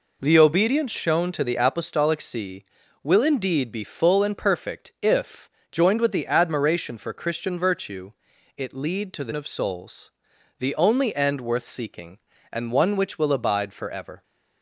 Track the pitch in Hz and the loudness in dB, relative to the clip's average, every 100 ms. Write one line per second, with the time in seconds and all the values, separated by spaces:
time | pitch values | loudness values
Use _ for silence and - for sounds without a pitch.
0 | _ _ 139 160 156 170 226 285 277 - | _ _ 4 8 8 6 2 0 0 -4
1 | 170 160 180 175 123 117 127 - - 156 | 0 0 0 -2 -2 2 2 0 -4 0
2 | 151 156 - 120 95 95 _ _ _ _ | 0 0 -4 -6 -8 -10 _ _ _ _
3 | 139 196 285 277 190 160 123 110 104 - | 2 4 4 0 2 0 0 -6 -8 2
4 | 165 196 202 202 202 180 - 85 - _ | 4 4 2 0 0 0 -4 -10 -14 _
5 | 208 143 - - - _ _ - 175 220 | 2 2 0 -16 -20 _ _ 2 2 4
6 | 233 185 127 151 175 151 143 170 - 117 | 0 -2 0 2 2 2 0 0 -4 -8
7 | 113 - 170 170 185 175 185 180 - 95 | -10 -6 -6 -4 -6 -2 -2 -2 -6 -10
8 | 95 _ _ _ _ - 131 135 147 190 | -10 _ _ _ _ -10 -8 -4 -4 -4
9 | 202 - 123 151 139 - 107 90 101 - | -6 -6 -4 -4 -4 -2 -2 -2 -10 -16
10 | - _ _ _ _ _ 131 139 185 254 | -16 _ _ _ _ _ -4 2 4 4
11 | 262 143 143 139 117 120 - - 113 - | 0 2 0 0 -2 -2 -2 -8 -8 -8
12 | 85 95 _ _ _ 117 120 123 185 202 | -16 -18 _ _ _ -6 0 2 2 2
13 | 190 - 151 139 113 104 104 - 107 98 | -2 -2 0 0 0 0 -2 -6 -8 -8
14 | 92 90 _ _ _ _ | -10 -16 _ _ _ _